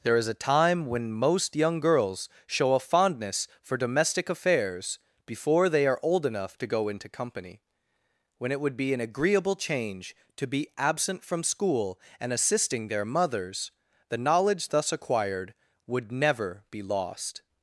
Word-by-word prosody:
There 115 0 +5
is 115 -1 +1
a 115 - -2
time 160 - +3
when 120 -2 -3
most 155 - +2
young 160 +2 +2
girls 155 - +2 0.2
show 130 - +2
a 130 - +5
fondness 130 - +2
for 130 - -3
domestic 155 +9 +1
affairs 155 - 0 0.3
before 155 +11 +3
they 150 -4 +4
are 130 -2 +2
old 170 0 +1
enough 100 -6 -4
to - - -5
go 110 -1 -1
into 100 -1 -8
company, 120 -8 -10 0.8
when 125 +3 -3
it 140 - -4
would 140 -4 -2
be 135 0 0
an 130 - -2
agreeable 190 - +1
change 110 - -4 0.2
to 140 - -4
be 140 +3 -3
absent 160 +4 0
from 170 -1 -3
school 130 - 0 0.2
and 120 - -6
assisting 130 - +3
their 105 -2 -2
mothers; 115 - -2 0.4
the 115 - -3
knowledge 170 - +3
thus 150 +1 +2
acquired 100 - -2 0.3
would 125 -1 -4
never 130 -8 0
be 105 - -9
lost. 95 -2 -5
130 Hz, 160 wpm, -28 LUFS, 110-165 Hz, 0.8 s, There